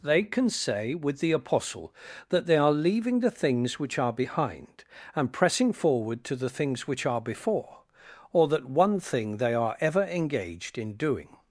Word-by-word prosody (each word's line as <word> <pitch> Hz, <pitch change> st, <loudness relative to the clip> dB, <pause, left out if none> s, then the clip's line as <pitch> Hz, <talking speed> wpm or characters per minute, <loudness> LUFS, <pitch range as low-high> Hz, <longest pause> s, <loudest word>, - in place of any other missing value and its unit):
They 155 Hz, +5 st, +4 dB
can 245 Hz, +3 st, +1 dB
say, 115 Hz, -, -2 dB
with 145 Hz, -4 st, -3 dB
the 165 Hz, -1 st, +1 dB
Apostle, 160 Hz, -, -1 dB, 0.4 s
that 180 Hz, -1 st, +1 dB
they 160 Hz, -2 st, +6 dB
are 145 Hz, 0 st, +6 dB
leaving 220 Hz, +12 st, +2 dB
the 240 Hz, -2 st, +2 dB
things 125 Hz, -2 st, 0 dB
which 145 Hz, -4 st, -3 dB
are 120 Hz, -1 st, +1 dB
behind, 125 Hz, +2 st, -4 dB, 0.3 s
and 125 Hz, -, 0 dB
pressing 195 Hz, -, +3 dB
forward 115 Hz, -, 0 dB
to 140 Hz, -, -4 dB
the 130 Hz, 0 st, -3 dB
things 135 Hz, -1 st, -3 dB
which 135 Hz, -3 st, -3 dB
are 120 Hz, -1 st, 0 dB
before, 115 Hz, -2 st, -4 dB, 0.5 s
or 165 Hz, -2 st, +6 dB
that 155 Hz, -3 st, 0 dB
one 180 Hz, +10 st, +3 dB
thing 110 Hz, -11 st, -3 dB
they 120 Hz, -1 st, +1 dB
are 115 Hz, -1 st, 0 dB
ever 160 Hz, +6 st, +3 dB
engaged 145 Hz, -, -4 dB
in 110 Hz, -3 st, -6 dB
doing. 145 Hz, +8 st, -3 dB
145 Hz, 175 wpm, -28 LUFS, 120-175 Hz, 0.5 s, they